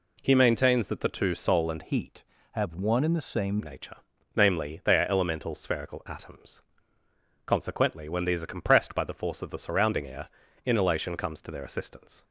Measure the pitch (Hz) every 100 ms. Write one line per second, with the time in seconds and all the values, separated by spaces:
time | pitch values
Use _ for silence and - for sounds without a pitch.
0 | _ _ - 135 127 117 127 127 107 104
1 | - - 98 87 - 90 82 80 - 131
2 | 92 - _ _ _ - 101 80 101 120
3 | 156 170 - 113 98 104 78 69 - -
4 | _ _ _ - 101 87 76 82 - 85
5 | 87 98 90 80 82 78 - 76 71 76
6 | - 78 - 67 - - _ _ _ _
7 | _ _ _ _ - 90 92 - 135 87
8 | 76 87 90 87 82 90 - 131 - -
9 | 80 - 90 80 85 80 - 87 110 87
10 | 69 65 78 _ _ _ - 113 92 82
11 | - 85 85 78 - 76 67 - - -
12 | - - _